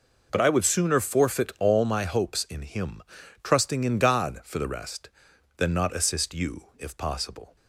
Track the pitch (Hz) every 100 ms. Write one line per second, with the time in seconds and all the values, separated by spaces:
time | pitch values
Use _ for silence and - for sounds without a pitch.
0 | _ _ _ - 131 147 - - 175 147
1 | - 131 139 - 123 - 104 107 113 107
2 | 95 113 95 - - 76 73 107 82 53
3 | - - - - - 143 - 135 127 117
4 | 123 123 80 60 - 78 69 62 53 -
5 | - _ _ _ _ - 85 87 90 87
6 | - - - 82 90 - - _ 67 -
7 | 80 67 - - 60 _